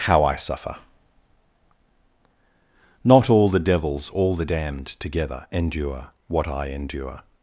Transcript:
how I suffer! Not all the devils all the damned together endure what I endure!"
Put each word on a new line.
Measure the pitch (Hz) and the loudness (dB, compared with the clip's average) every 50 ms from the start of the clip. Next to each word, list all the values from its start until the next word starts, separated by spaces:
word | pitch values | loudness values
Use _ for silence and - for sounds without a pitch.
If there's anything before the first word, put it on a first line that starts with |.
how | - - 90 78 76 | 2 2 2 4 4
I | 69 69 | 2 -2
suffer! | - - - 69 - - - - - - _ _ _ _ _ _ _ _ _ _ _ _ _ _ _ _ _ _ _ _ _ _ _ _ _ _ _ _ _ _ _ _ _ _ _ _ _ _ _ _ _ _ _ _ | -4 -6 -6 -6 -8 -10 -14 -14 -14 -20 _ _ _ _ _ _ _ _ _ _ _ _ _ _ _ _ _ _ _ _ _ _ _ _ _ _ _ _ _ _ _ _ _ _ _ _ _ _ _ _ _ _ _ _
Not | 120 131 131 123 - | 6 6 8 8 6
all | 117 107 104 101 | 6 6 6 6
the | 92 92 | 4 2
devils | 82 95 90 85 76 76 71 71 - - | 2 2 2 2 0 -4 -6 -6 -8 -6
all | - 95 95 92 92 | -2 0 0 0 0
the | 85 80 | -2 -2
damned | 76 85 80 78 73 71 67 65 | -2 -2 -4 -4 -6 -8 -8 -10
together | - - _ - 80 76 85 78 73 67 65 - _ | -12 -12 _ -10 -6 -4 -4 -4 -4 -8 -12 -14 _
endure | - 90 85 80 73 78 73 71 67 65 69 - _ _ _ | -4 -2 -2 -2 -2 -4 -6 -6 -8 -10 -14 -18 _ _ _
what | _ 82 80 76 | _ -4 -2 -2
I | 82 69 69 71 | -2 -6 -6 -6
endure!" | 69 67 69 71 69 - 71 67 65 - - _ _ _ _ | -8 -8 -8 -10 -8 -8 -10 -10 -10 -12 -16 _ _ _ _